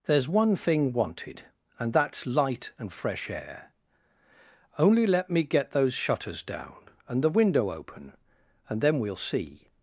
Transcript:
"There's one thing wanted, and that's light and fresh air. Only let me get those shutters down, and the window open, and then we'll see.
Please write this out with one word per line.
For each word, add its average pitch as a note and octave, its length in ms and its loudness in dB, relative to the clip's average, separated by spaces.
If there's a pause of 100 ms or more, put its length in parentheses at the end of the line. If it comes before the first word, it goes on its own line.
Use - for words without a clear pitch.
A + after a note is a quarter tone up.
"There's C#3+ 220 2
one G#3+ 280 4
thing D3+ 380 2
wanted, - 500 -4 (340)
and A#2 160 -2
that's D3 320 0
light C3 540 -2
and G#2 140 -8
fresh - 360 -6
air. C#2+ 440 -10 (1040)
Only A3 280 6
let F3+ 220 2
me E3+ 140 2
get C#3+ 300 0
those C3+ 200 2
shutters - 480 -4
down, - 440 -12 (240)
and C3 140 -2
the D#3+ 60 2
window D#3 440 2
open, C#2+ 440 -14 (520)
and A2 120 -2
then D3 200 2
we'll G2+ 160 -4
see. D#2 500 -6 (160)